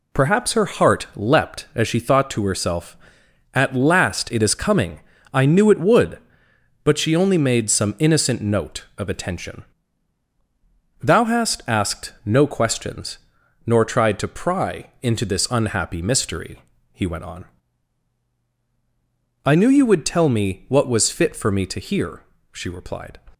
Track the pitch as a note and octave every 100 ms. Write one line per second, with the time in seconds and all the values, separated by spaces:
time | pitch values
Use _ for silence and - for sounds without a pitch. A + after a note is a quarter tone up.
0 | _ - C#3 G#3+ A#3+ A3+ F#3+ - D#3 G2+
1 | - - G#2 D3 - - - - A2 A2+
2 | - C3+ C3+ - G2+ F2+ - F2 - -
3 | - _ _ _ _ B2+ C3+ B2+ C#3 F3+
4 | B2+ - - A#2 G#2+ - - G3+ F2 D2+
5 | _ _ _ C3+ C3+ F3 G#3+ G3 F3 A3+
6 | E2+ - _ _ _ _ _ _ - D3
7 | D#3 D#3+ G3 F3+ C3+ A#2+ A2 - G#2 -
8 | D#3 D#3+ - A#2+ G#2 G2+ D2+ - - -
9 | F#2+ F2+ - F2 - - - _ _ _
10 | _ _ _ _ _ _ _ _ _ _
11 | B2 F#3+ A3+ A#3 A3 - - A2 G2+ -
12 | - - G#2 A#2+ C#3+ - A2+ - - -
13 | - - _ _ _ _ - A#2 A2 C3
14 | A2+ G2+ - - F3 F#3 G#2+ F2 - _
15 | B2 A2+ G2 F#2+ - B2 G#2+ G2 E2 E2+
16 | F2+ C3 - E2 - - _ _ _ _
17 | F#2 E2 F2+ E2+ F#2 _ _ _ _ _
18 | _ _ _ _ _ _ _ _ _ _
19 | _ _ _ _ C3+ D#3 A#3 C#4 B3 F3+
20 | - F3 D#3+ A2+ G2 F2+ - C3+ C3+ A2+
21 | - - E3+ - A2 G2 F#2 - - G3
22 | E2+ - _ _ _ - F#2 F2+ - F2
23 | E2+ - -